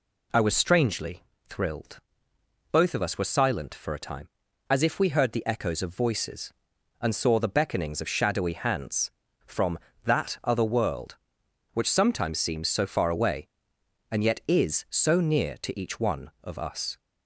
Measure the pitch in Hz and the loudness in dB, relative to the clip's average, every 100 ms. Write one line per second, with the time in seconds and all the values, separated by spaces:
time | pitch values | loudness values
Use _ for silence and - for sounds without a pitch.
0 | _ _ _ 117 107 - - 175 131 - | _ _ _ 2 4 2 4 4 4 0
1 | 80 87 _ _ _ - 90 76 - - | -6 -8 _ _ _ -2 -2 -2 -10 -20
2 | _ _ _ _ _ _ _ 160 175 120 | _ _ _ _ _ _ _ 2 4 0
3 | 87 - 98 - 135 101 73 - - 73 | -2 -2 -2 2 2 0 -6 -10 -6 -6
4 | - 71 78 _ _ _ _ 135 156 - | -6 -10 -10 _ _ _ _ 2 2 2
5 | 196 147 127 113 - 110 95 82 90 90 | 2 4 2 0 -4 -2 -2 -2 -4 0
6 | 120 110 - - - _ _ _ _ _ | -2 0 -6 -10 -14 _ _ _ _ _
7 | 117 110 127 113 104 147 156 98 76 76 | -4 2 4 4 4 0 0 -2 -2 -4
8 | 82 - 104 101 90 85 120 92 67 - | -6 0 0 2 -2 -2 -2 -2 -4 -6
9 | - _ _ _ - - 92 82 _ _ | -6 _ _ _ -10 0 0 0 _ _
10 | 117 127 - - - 117 113 120 101 64 | 0 0 -2 -6 0 2 2 2 0 -2
11 | 62 - _ _ _ _ _ - - - | -10 -16 _ _ _ _ _ -4 0 2
12 | 220 - 85 80 - 78 80 - 98 - | 2 2 -4 -2 -4 -4 -4 -2 -2 0
13 | 87 85 110 71 - _ _ _ _ _ | 2 2 0 -2 -10 _ _ _ _ _
14 | _ 110 107 110 - 175 87 - - - | _ 2 2 0 2 2 2 -2 -4 -2
15 | - 175 160 156 76 64 - - 92 - | 2 2 2 2 0 -4 -8 -6 -8 -2
16 | 113 71 67 _ - 80 76 - - - | -2 -2 -8 _ -12 -8 -8 -8 -10 -12
17 | _ _ | _ _